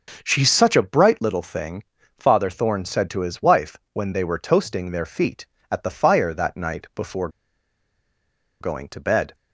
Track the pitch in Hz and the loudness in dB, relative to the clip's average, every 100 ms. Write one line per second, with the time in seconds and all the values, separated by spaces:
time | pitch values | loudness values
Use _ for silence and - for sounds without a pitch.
0 | - - - - 135 - 233 139 98 139 | -20 -14 -4 0 2 4 4 4 2 4
1 | 202 226 110 90 - 90 80 90 _ _ | 4 4 -2 -2 -6 -8 -8 -10 _ _
2 | _ _ 139 110 95 - 113 101 87 - | _ _ 2 4 2 -2 -2 -2 -4 -4
3 | 92 98 90 85 165 147 73 - _ - | -2 -4 -6 0 2 2 0 -16 _ -8
4 | 101 95 87 85 - 127 - 98 90 87 | -4 -4 -2 -4 2 0 2 -8 -6 -6
5 | 82 - 175 - - _ _ 98 - - | -6 -4 -4 -4 -20 _ _ -6 -6 0
6 | 156 190 87 80 78 85 82 82 - - | 2 4 0 -2 -6 -4 -8 -8 -12 -10
7 | 98 95 87 _ _ _ _ _ _ _ | -8 -6 -6 _ _ _ _ _ _ _
8 | _ _ _ _ _ _ 90 71 71 - | _ _ _ _ _ _ -6 -6 -10 -8
9 | 95 107 - _ _ | -2 0 -2 _ _